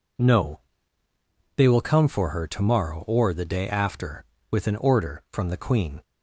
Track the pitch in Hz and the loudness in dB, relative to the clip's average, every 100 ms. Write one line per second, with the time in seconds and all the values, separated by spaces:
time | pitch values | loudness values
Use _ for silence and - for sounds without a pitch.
0 | _ - 123 117 76 76 _ _ _ _ | _ 2 4 4 2 -8 _ _ _ _
1 | _ _ _ _ _ - 131 120 - 156 | _ _ _ _ _ 2 4 4 2 2
2 | 151 - 85 85 82 - 101 117 80 80 | 2 0 -2 -4 -6 -2 0 0 -2 -6
3 | 90 117 110 82 82 92 98 104 101 - | -2 0 2 0 -4 -4 -4 -2 -4 -4
4 | 90 76 - _ _ 107 107 107 135 123 | -10 -10 -20 _ _ -2 -2 0 2 0
5 | 82 - _ - 90 87 - 120 82 - | 0 -10 _ -6 -4 -6 -2 -2 -2 -8
6 | _ _ | _ _